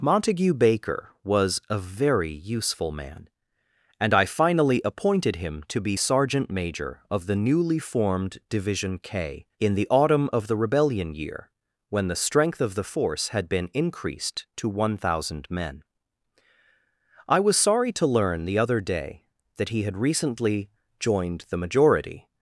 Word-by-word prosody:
Montague 190 Hz, -3 st, +3 dB
Baker 115 Hz, -3 st, +2 dB
was 95 Hz, -2 st, +2 dB
a 105 Hz, -, -2 dB
very 95 Hz, -, 0 dB
useful 100 Hz, +1 st, -3 dB
man, 70 Hz, -3 st, -12 dB, 0.7 s
and -, -, +2 dB
I -, -, +8 dB
finally 155 Hz, -6 st, +3 dB
appointed 180 Hz, -, 0 dB
him 80 Hz, -3 st, -8 dB
to -, -, -3 dB
be 100 Hz, -2 st, -2 dB
sergeant 135 Hz, +5 st, +2 dB
major 90 Hz, -3 st, -5 dB
of 100 Hz, -4 st, -3 dB
the 105 Hz, -, -1 dB
newly 160 Hz, +9 st, +2 dB
formed 95 Hz, -, -2 dB
division 100 Hz, -3 st, -3 dB
"K," -, -, -7 dB
in 105 Hz, -2 st, +2 dB
the 100 Hz, 0 st, 0 dB
autumn 145 Hz, +1 st, +5 dB
of 120 Hz, -3 st, 0 dB
the 115 Hz, -1 st, -1 dB
rebellion 115 Hz, -, +1 dB
year, 75 Hz, -1 st, -10 dB, 0.4 s
when 100 Hz, -3 st, -1 dB
the 90 Hz, -, -2 dB
strength 155 Hz, +3 st, +2 dB
of 105 Hz, -4 st, -1 dB
the 105 Hz, -, -2 dB
Force -, -, -2 dB
had 95 Hz, -5 st, -3 dB
been 90 Hz, -2 st, -2 dB
increased 160 Hz, +5 st, -3 dB
to 115 Hz, -, -2 dB
one 105 Hz, +1 st, -1 dB
thousand 80 Hz, -4 st, -3 dB
men. 85 Hz, -6 st, -7 dB, 1.4 s
I -, -, +5 dB
was 205 Hz, 0 st, +5 dB
sorry 235 Hz, +4 st, +5 dB
to 155 Hz, -7 st, +1 dB
learn 90 Hz, -7 st, +1 dB
the 100 Hz, +4 st, 0 dB
other 115 Hz, 0 st, +2 dB
day 95 Hz, -, -6 dB, 0.3 s
that -, -, -3 dB
he 110 Hz, -2 st, -1 dB
had 100 Hz, -2 st, -5 dB
recently 115 Hz, -7 st, 0 dB, 0.3 s
"joined 90 Hz, -7 st, -1 dB
the -, -, -3 dB
majority." 85 Hz, -1 st, +3 dB
105 Hz, 155 wpm, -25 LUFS, 95-140 Hz, 1.4 s, I